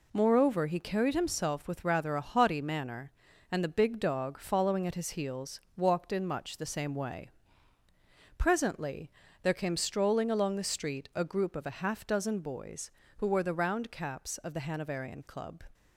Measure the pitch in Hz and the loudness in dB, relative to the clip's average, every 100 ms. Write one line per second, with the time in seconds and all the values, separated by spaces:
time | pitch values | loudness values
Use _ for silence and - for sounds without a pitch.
0 | _ 208 220 233 277 190 156 170 - 208 | _ 2 6 8 6 4 0 -2 -2 2
1 | 254 294 349 - 165 147 - 175 175 165 | 2 2 0 0 0 -2 -4 -4 2 2
2 | 156 147 139 240 233 151 147 156 127 120 | 2 -4 0 4 4 2 -2 -2 -4 -8
3 | 139 _ - - _ 185 175 156 220 226 | -12 _ -20 -20 _ -2 0 2 2 2
4 | 175 135 131 143 - 196 190 190 180 175 | 0 0 -4 -8 0 2 4 2 -2 -4
5 | 165 - 139 127 135 - _ - 180 175 | -6 -4 -4 -6 -8 -12 _ 0 2 2
6 | - 190 185 139 - - 156 - 147 139 | 0 -2 -2 -4 -6 -10 -6 -4 -4 -4
7 | 131 82 - _ _ _ _ _ _ _ | -4 -8 -14 _ _ _ _ _ _ _
8 | _ _ - - 330 349 240 - 147 135 | _ _ -20 0 4 4 2 -2 -6 -6
9 | 160 - - _ 180 180 185 170 - 208 | -12 -18 -20 _ 0 2 0 0 0 2
10 | 202 220 226 214 196 196 196 - 151 135 | 4 4 2 2 2 0 -2 -4 -4 -4
11 | - - 170 190 190 156 139 - 185 214 | -6 -4 -2 0 0 -2 -8 -4 -4 -4
12 | - 208 202 214 147 127 104 - - _ | -2 0 0 -4 -4 -8 -10 -12 -14 _
13 | _ - 208 196 180 165 175 214 226 - | _ -4 2 2 2 0 0 0 -4 -6
14 | 156 131 - - 165 151 143 156 151 135 | -6 -6 -10 -8 -8 -6 -6 -6 -4 -6
15 | 131 139 - - - 165 - - _ | -6 -10 -12 -10 -10 -12 -18 -20 _